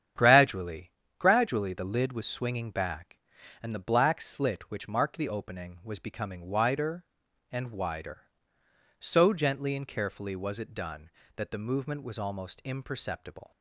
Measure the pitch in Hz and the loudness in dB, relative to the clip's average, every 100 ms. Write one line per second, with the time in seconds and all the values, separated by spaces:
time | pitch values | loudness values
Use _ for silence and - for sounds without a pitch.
0 | _ - 120 139 143 98 87 80 - _ | _ 6 10 10 8 0 -6 -8 -14 _
1 | _ _ 180 226 240 117 98 92 92 113 | _ _ 4 4 4 0 -2 -4 -2 0
2 | 127 123 - - 123 123 117 98 92 82 | -2 -4 -6 -4 -4 -4 -4 -2 -2 -4
3 | - - _ _ - - 117 107 92 117 | -12 -20 _ _ -20 -12 -6 -6 2 4
4 | 143 160 - - 135 95 - 101 - 110 | 4 2 -6 -2 -2 -2 -8 -10 -4 0
5 | 147 - 151 104 - 92 90 87 104 107 | -2 -2 -4 -4 -6 -10 -10 -12 -10 -8
6 | 101 - 104 90 87 104 117 139 151 175 | -8 -6 -8 -6 -4 2 2 2 -4 -6
7 | _ _ _ _ _ 123 127 104 90 80 | _ _ _ _ _ -8 -6 -4 -4 -4
8 | 78 - _ _ _ _ _ _ _ _ | -8 -14 _ _ _ _ _ _ _ _
9 | - 165 180 185 143 139 139 139 139 - | 2 6 6 4 0 0 -4 -4 -4 -4
10 | 101 - 101 95 98 101 110 107 85 78 | -4 -4 -6 -4 -4 -4 -6 -6 -6 -8
11 | 82 _ _ - 104 104 110 135 131 147 | -16 _ _ -8 -6 -4 -2 -2 -2 -6
12 | 123 110 101 98 92 - 131 131 - 135 | -6 -4 -4 -4 -8 -10 -8 -8 -6 -6
13 | - 85 - - - _ | -4 -6 -10 -16 -20 _